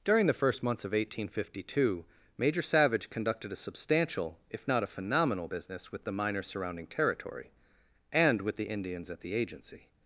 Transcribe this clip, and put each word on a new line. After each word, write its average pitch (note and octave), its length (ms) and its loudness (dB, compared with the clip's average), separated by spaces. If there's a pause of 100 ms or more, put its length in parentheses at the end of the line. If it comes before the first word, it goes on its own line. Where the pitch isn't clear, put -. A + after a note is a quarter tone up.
During G#3+ 220 6
the D3+ 80 6
first C3 300 2
months A#2+ 200 0
of G2+ 120 -2
eighteen G#2+ 320 -2
fifty - 440 -6
two, G#2+ 340 2 (300)
Major D#3 280 2
Savage C3+ 480 4
conducted G#2+ 400 -2
a F#2+ 40 -6
substantial, G2+ 840 -2 (100)
if - 180 -6
not B2+ 140 2
a G2+ 60 -2
phenomenal, G#2 600 0
business F2+ 460 -6
with - 140 -10
the G2+ 80 -2
miners G2+ 340 -2
surrounding F2+ 400 -6
territory, - 640 -4 (600)
and D3 280 4
with G2+ 140 -2
the G#2 140 -4
Indians F2+ 420 -6
at E2+ 120 -10
the F#2 120 -6
agency. - 560 -6 (160)